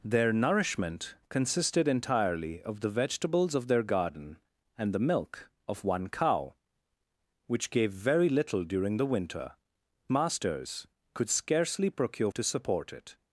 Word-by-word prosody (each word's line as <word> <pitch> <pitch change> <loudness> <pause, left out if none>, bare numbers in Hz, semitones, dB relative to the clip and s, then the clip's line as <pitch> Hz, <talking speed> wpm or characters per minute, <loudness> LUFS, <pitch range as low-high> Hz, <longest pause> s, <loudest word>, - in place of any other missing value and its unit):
Their 115 +1 +3
nourishment 110 - +1
consisted 160 +4 +2
entirely 85 - 0
of 110 -2 -7
the 110 - -1
vegetables 170 - +1
of 130 -4 -1
their 120 -2 +4
garden, 80 -7 -3 0.4
and 105 -2 -2
the 100 - 0
milk - - -1 0.2
of - - -6
one 95 -1 -1
cow, 65 - 0 0.9
which 120 -1 -2
gave 110 -4 +2
very 140 - +3
little 145 - +1
during 95 +4 -1
the 135 - +2
winter, 115 - -3 0.6
masters - - -1 0.3
could - - -2
scarcely 170 +5 +2
procure 110 - -1
to - - -4
support - - -1
it. - - -16
115 Hz, 135 wpm, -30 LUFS, 95-145 Hz, 0.9 s, their